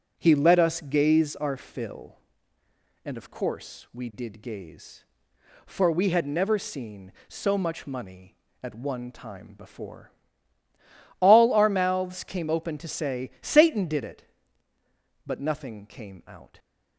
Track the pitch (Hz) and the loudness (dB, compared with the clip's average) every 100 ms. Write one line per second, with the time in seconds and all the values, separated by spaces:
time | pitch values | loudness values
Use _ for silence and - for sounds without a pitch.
0 | _ _ 170 147 156 175 165 - 143 143 | _ _ 4 6 6 6 4 0 -2 2
1 | 151 156 151 - 147 135 - - 113 - | 4 4 2 -2 -4 -6 -10 -8 -8 -8
2 | 65 - _ _ _ _ _ _ _ _ | -14 -20 _ _ _ _ _ _ _ _
3 | 147 117 - - 185 117 - - - 120 | -10 -10 -12 -4 -2 -2 -12 -18 -16 -10
4 | 123 110 117 107 117 104 85 78 - - | -10 -6 -10 -8 -10 -10 -10 -16 -20 -20
5 | _ _ _ _ _ - - - 180 160 | _ _ _ _ _ -20 -18 0 2 2
6 | 196 175 143 151 196 214 - 139 113 101 | 2 2 0 -2 0 0 -2 -10 -10 -12
7 | 92 - - - 202 202 170 160 - 131 | -16 -20 -20 -4 0 0 -2 -4 -8 -8
8 | 95 92 92 _ _ _ 123 110 139 127 | -8 -14 -20 _ _ _ -12 -6 -6 -6
9 | 123 - 117 95 98 101 98 - 101 98 | -8 -12 -12 -12 -14 -18 -18 -12 -12 -12
10 | 95 _ _ _ _ _ _ _ _ - | -20 _ _ _ _ _ _ _ _ -20
11 | - _ 185 226 233 214 208 196 185 185 | -20 _ 8 8 8 4 4 2 0 0
12 | 185 180 - 185 160 160 165 151 170 - | -2 -8 -8 -6 -2 -2 -2 -8 -10 -6
13 | 147 127 127 - - 294 330 233 170 147 | -4 -4 -6 -10 4 6 6 2 -2 -4
14 | 104 - _ _ _ _ _ _ _ _ | -4 -12 _ _ _ _ _ _ _ _
15 | _ _ 135 131 143 147 131 107 104 - | _ _ -8 -4 -4 -4 -8 -12 -14 -14
16 | 104 95 - 92 64 - _ _ _ | -14 -14 -18 -18 -20 -20 _ _ _